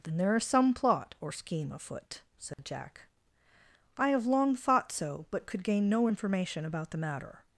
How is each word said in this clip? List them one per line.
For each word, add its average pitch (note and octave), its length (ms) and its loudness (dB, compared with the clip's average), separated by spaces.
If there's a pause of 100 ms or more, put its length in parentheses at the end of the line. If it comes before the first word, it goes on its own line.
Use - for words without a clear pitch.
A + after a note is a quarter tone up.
"Then D#3+ 140 -4
there G3 180 4
is A3+ 80 2
some C4 300 6
plot A3+ 480 2
or D3+ 100 -6
scheme D3+ 400 -6
afoot?" - 500 -12 (180)
said - 260 -12
Jack. - 360 -10 (960)
"I C4+ 120 2
have C4 160 2
long C4+ 300 4
thought - 360 2
so, D3+ 380 -6
but - 160 -4
could F#3+ 180 -6
gain G#3 260 2
no A3+ 180 2
information F#3+ 600 -2
about D#3+ 260 -6
the D#3+ 120 -4
matter." D3 400 -6 (160)